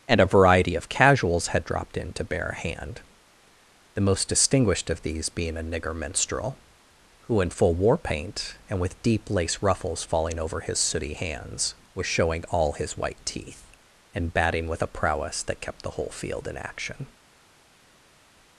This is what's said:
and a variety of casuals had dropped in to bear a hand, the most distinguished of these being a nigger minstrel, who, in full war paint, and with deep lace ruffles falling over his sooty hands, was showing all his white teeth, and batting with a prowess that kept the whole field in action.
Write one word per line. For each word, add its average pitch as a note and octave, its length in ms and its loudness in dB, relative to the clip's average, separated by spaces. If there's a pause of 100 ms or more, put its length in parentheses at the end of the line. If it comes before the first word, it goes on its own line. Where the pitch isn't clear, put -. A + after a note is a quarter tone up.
and A#2 120 6
a F#2+ 60 8
variety F#2 500 6
of - 140 -4
casuals B2 580 4
had E2 160 0
dropped - 340 -4
in - 160 -8
to - 100 -8
bear F2 320 -4
a - 200 -6
hand, - 260 -12 (920)
the G2+ 80 -2
most G2 260 2
distinguished A2 640 2
of E2 140 -4
these D#2 260 -4
being E2 280 -4
a E2 60 -8
nigger D#2+ 320 -6
minstrel, D#2+ 640 -4 (640)
who, A2 200 2
in F2+ 80 2
full F2+ 240 4
war G2+ 240 4
paint, - 600 -6 (120)
and G2+ 100 -2
with F2+ 240 -4
deep A2+ 260 2
lace F2+ 320 0
ruffles F2+ 420 0
falling E2 360 -2
over E2 220 -4
his - 180 -2
sooty D2 340 -2
hands, - 600 -6 (200)
was F#2 100 -4
showing E2+ 440 0
all D#2 240 2
his - 240 -6
white - 280 -4
teeth, - 380 -10 (500)
and E2+ 200 -2
batting E2 340 0
with D#2+ 140 -4
a - 60 -2
prowess - 560 -2
that - 180 -6
kept - 220 -12
the - 80 -8
whole - 200 -6
field - 360 -8
in - 100 -8
action. - 500 -10 (1500)